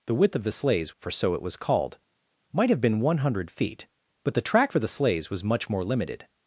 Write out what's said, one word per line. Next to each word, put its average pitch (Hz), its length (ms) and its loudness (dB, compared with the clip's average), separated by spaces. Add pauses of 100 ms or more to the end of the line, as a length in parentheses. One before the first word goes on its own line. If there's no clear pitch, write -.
The 117 80 0
width 190 200 4
of 120 80 -2
the 104 100 0
sleighs, 95 420 0
for - 160 -10
so 92 220 0
it 85 80 -2
was 90 160 -6
called, 82 400 -2 (540)
might 220 180 2
have 165 120 2
been 110 180 4
one 151 200 2
hundred 117 300 -2
feet; - 380 -6 (380)
but 131 80 0
the 113 80 2
track 262 320 2
for 160 80 0
the 110 100 0
sleighs 95 400 0
was 92 160 -6
much 113 240 -2
more 95 160 -2
limited. 92 400 -4 (220)